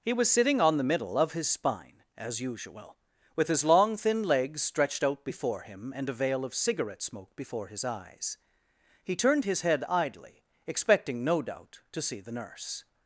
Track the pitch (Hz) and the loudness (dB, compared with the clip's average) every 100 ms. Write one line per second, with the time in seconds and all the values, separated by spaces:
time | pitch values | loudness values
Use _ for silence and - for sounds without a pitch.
0 | - 240 233 233 247 269 160 151 131 160 | 0 2 4 6 4 6 4 4 2 0
1 | 98 113 156 165 156 - 143 101 67 _ | 0 2 2 0 -4 0 0 -2 -10 _
2 | _ - 110 117 127 110 98 80 101 - | _ -12 -8 -6 -6 -8 -12 -16 -18 -20
3 | _ _ _ - 160 156 151 170 214 214 | _ _ _ -2 0 2 6 6 6 2
4 | 220 220 202 139 139 156 - - 143 - | 0 0 2 2 2 -2 -2 2 0 2
5 | 143 143 - - 127 98 - 98 123 139 | 0 0 -8 -4 -4 -4 -10 -14 -12 -6
6 | 135 117 131 135 131 - - 185 110 95 | -6 -2 0 0 -4 -2 -2 -2 -4 -4
7 | - 104 95 - 135 117 95 101 127 110 | -8 -8 -14 -12 -8 -8 -6 -6 -6 -6
8 | 90 - - - _ _ _ _ _ _ | -10 -10 -10 -10 _ _ _ _ _ _
9 | - 180 247 294 208 185 170 147 127 180 | -6 0 2 2 0 0 2 0 2 0
10 | 147 95 - _ _ _ - - - 202 | 0 -6 -20 _ _ _ -8 -4 4 4
11 | - 120 139 170 113 87 - - _ 160 | 4 -2 0 0 -2 -10 -16 -20 _ -6
12 | - 110 98 120 104 - - - _ _ | -6 -6 -8 -8 -8 -12 -12 -12 _ _